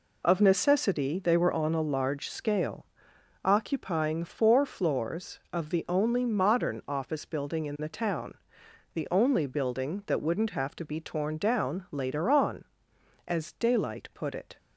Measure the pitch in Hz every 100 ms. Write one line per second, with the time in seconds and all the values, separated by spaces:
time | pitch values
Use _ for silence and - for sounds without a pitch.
0 | _ _ - 185 202 190 - 285 - 156
1 | 139 175 175 170 175 160 156 160 156 139
2 | 131 143 - - - 208 127 - - _
3 | - _ _ _ 185 208 - 269 - 165
4 | 156 160 170 - 220 247 285 - 170 135
5 | 113 180 - - _ 170 156 170 - 180
6 | 226 240 247 208 190 233 156 110 - 139
7 | 131 156 - 151 143 165 151 147 151 -
8 | 220 147 117 - _ - - - _ 165
9 | - 185 262 233 143 143 127 127 131 196
10 | - 139 156 170 220 170 135 - 160 156
11 | - 156 147 156 208 240 131 175 180 143
12 | 131 147 185 294 170 101 - _ _ _
13 | _ _ - 170 156 _ 233 247 127 107
14 | - - 147 - - - _